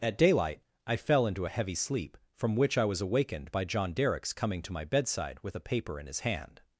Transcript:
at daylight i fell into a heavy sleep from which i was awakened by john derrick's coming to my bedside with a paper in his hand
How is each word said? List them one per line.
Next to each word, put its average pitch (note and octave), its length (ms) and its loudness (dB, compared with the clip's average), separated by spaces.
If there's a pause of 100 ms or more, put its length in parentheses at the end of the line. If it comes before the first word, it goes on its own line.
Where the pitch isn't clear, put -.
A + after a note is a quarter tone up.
at A2+ 140 -2
daylight A2+ 440 4 (260)
i A#2 80 2
fell C3 320 2
into F#2 180 -2
a E2+ 60 0
heavy F#2+ 260 -2
sleep A2+ 400 -4 (180)
from A2 220 0
which C3+ 220 2
i A2+ 80 4
was G2 160 0
awakened F#2 500 -2
by F#2+ 140 0
john F#2 300 -2
derrick's A2 380 0
coming F#2+ 300 -2
to - 100 -10
my D#2+ 120 -4
bedside D#2 580 -2
with F#2+ 160 -8
a E2 60 -6
paper A2 360 -4
in D2 100 -10
his C2+ 120 -8
hand F2+ 400 -4 (200)